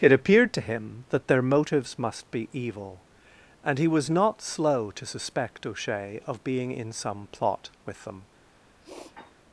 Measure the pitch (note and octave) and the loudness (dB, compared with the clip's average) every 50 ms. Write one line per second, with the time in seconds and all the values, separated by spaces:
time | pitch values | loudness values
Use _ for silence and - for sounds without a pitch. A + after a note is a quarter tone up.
0 | - C#3 C3 C3+ - - G3 A3+ B3 A3+ - - G2+ A2 A2+ A2+ A2 A2 G#2 A2+ | 10 8 8 8 8 6 6 6 6 4 0 -6 -4 -4 -6 -6 -6 -10 -14 -14
1 | B2 _ - C3 - - C#3+ B2+ B2 B2+ C#3 D3 D3+ - D#3+ D3 A#2+ - - - | -6 _ -4 -4 2 2 2 4 4 4 4 2 2 2 0 -2 -2 -4 -8 -6
2 | A#2+ A2 - - - _ - B2 A2+ - - B2+ B2 A#2 G2 G#2 G2+ G2 F#2 F#2 | -6 -6 -6 -8 -14 _ -6 -6 -6 -6 -8 -6 -6 -6 -8 -8 -12 -12 -14 -18
3 | _ _ _ _ _ - - - - - - _ - D3 C#3+ C#3+ D#3+ E3 D#3+ D#3 | _ _ _ _ _ -20 -20 -20 -20 -20 -20 _ -2 -2 0 2 2 2 2 2
4 | C#3 D3+ D#3+ F3 G3+ A3 G#3+ - - - - - D#3 D3+ C#3+ B2 A2 G2+ - - | 2 2 2 4 4 2 0 -2 -12 -10 -4 0 2 2 2 2 0 -4 -8 -12
5 | B2 - - B2 - - _ C#3+ B2 G#2+ - - - A#2+ G2+ - - - A2 G2+ | -12 -12 -10 -10 -10 -6 _ -4 -4 -4 -8 -10 -10 -8 -8 -6 -4 -4 -4 -4
6 | G2+ G2+ G#2 A2+ - - B2+ G#2+ _ C#3 C3 B2+ B2 B2+ B2+ B2+ A#2 A2 A2+ - | -4 -8 -10 -10 -8 -8 -10 -6 _ -4 -4 -2 -4 -4 -6 -8 -8 -10 -10 -8
7 | - A#2 G2+ G2+ G2+ - - - A#2+ G#2 F#2+ - - - - _ _ - G2 - | -8 -8 -8 -8 -12 -16 -6 -2 0 0 0 -2 -10 -20 -20 _ _ -14 -14 -12
8 | - G#2+ G2+ F#2+ G2 _ _ _ _ _ _ _ _ _ _ _ _ - - - | -12 -14 -14 -14 -18 _ _ _ _ _ _ _ _ _ _ _ _ -20 -18 -18
9 | - - _ - - - _ _ _ _ | -18 -20 _ -20 -20 -20 _ _ _ _